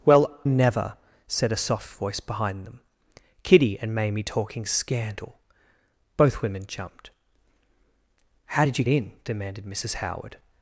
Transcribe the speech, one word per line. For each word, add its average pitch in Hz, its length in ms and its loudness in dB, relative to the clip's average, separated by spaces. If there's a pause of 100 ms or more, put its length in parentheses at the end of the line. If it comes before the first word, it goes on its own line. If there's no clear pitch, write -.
"Well, 147 420 6
never!" 127 500 2 (320)
said - 240 -2
a 110 60 -2
soft - 400 -4
voice 98 240 -6
behind 98 460 -6
them. 123 140 -18 (640)
"Kitty 143 360 6
and 110 160 -6
Mamie 107 280 -2
talking 107 440 -6
scandal!" - 720 -6 (760)
Both 147 260 4
women 98 240 -6
jumped. - 420 -14 (1400)
"How 147 220 2
did 139 160 0
you 123 80 2
in?" 123 360 0
demanded 101 400 -8
Missus 98 300 -8
Howard. - 420 -8 (260)